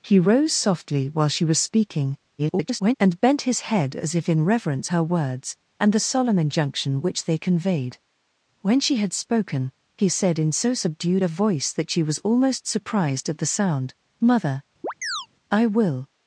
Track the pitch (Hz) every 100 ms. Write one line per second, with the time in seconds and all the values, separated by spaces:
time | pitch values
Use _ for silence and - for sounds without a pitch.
0 | - 196 175 247 311 - 214 170 - 143
1 | 135 156 151 - 160 156 - 226 214 160
2 | 135 139 _ - 151 185 151 247 190 269
3 | - 170 247 285 254 233 - 220 135 -
4 | 147 170 156 160 156 233 165 135 - 175
5 | 160 175 139 127 - - _ _ 208 208
6 | - 262 247 190 151 165 143 - 139 135
7 | 180 - - 160 - 175 185 165 123 -
8 | _ _ _ _ _ _ 190 262 - 254
9 | 202 - - 233 196 135 131 _ _ -
10 | 196 - 185 160 156 151 233 254 180 156
11 | 170 190 185 160 214 151 - - 156 175
12 | 156 147 202 240 269 247 - 208 - 214
13 | 151 135 - 151 156 - 196 139 127 -
14 | _ _ 233 240 147 135 _ _ - -
15 | - - - _ _ 208 233 208 202 127
16 | 135 _